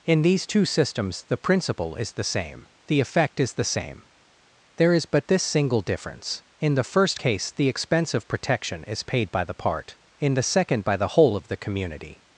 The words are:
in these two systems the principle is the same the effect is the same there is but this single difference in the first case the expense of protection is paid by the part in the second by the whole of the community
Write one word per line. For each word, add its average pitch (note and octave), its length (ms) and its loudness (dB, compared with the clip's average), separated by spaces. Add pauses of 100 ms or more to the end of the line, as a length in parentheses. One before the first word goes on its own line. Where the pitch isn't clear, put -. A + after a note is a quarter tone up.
in D#3+ 180 4
these F3+ 240 4
two G#3 180 4
systems A2+ 600 -2
the B2 100 -2
principle F2+ 580 -2
is - 180 -6
the F#2+ 100 -6
same D2+ 440 -6 (200)
the D3 120 2
effect C#3+ 400 0
is C3 140 0
the B2+ 100 -4
same - 400 -6 (720)
there E3+ 160 4
is E3 120 2
but - 220 0
this C#3+ 160 2
single C3 380 0
difference - 640 -8 (160)
in D3+ 160 0
the B2+ 80 2
first - 360 0
case A2 340 -2
the C#3 180 0
expense D#3+ 460 0
of - 140 -4
protection G#2 560 -4
is G#2+ 180 -8
paid A#2+ 280 -2
by F2 140 0
the F2+ 100 -8
part - 420 -4 (220)
in C#3 160 0
the B2+ 80 0
second C#3 420 0
by G2+ 120 2
the F#2+ 120 0
whole C#3 260 6
of F#2 140 -6
the G2+ 80 -4
community E2 680 -6 (140)